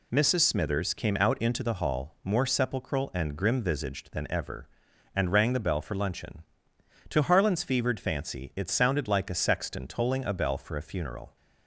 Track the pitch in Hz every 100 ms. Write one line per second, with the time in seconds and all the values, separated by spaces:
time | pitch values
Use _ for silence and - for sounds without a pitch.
0 | _ 131 147 170 - 98 76 76 90 -
1 | 107 101 101 135 117 120 117 95 80 64
2 | 71 _ - 107 131 - 127 131 - 135
3 | 139 90 78 73 101 127 95 73 71 69
4 | - - 76 87 - 57 65 _ _ _
5 | _ 98 92 104 113 127 87 76 - 95
6 | 98 - - - - _ _ _ _ -
7 | - 151 139 180 208 175 - 127 120 113
8 | - 76 - 67 67 - 92 - 127 139
9 | 104 101 92 92 - 92 - - 65 -
10 | 120 131 131 85 71 67 - 73 - 95
11 | 71 58 55 _ _ _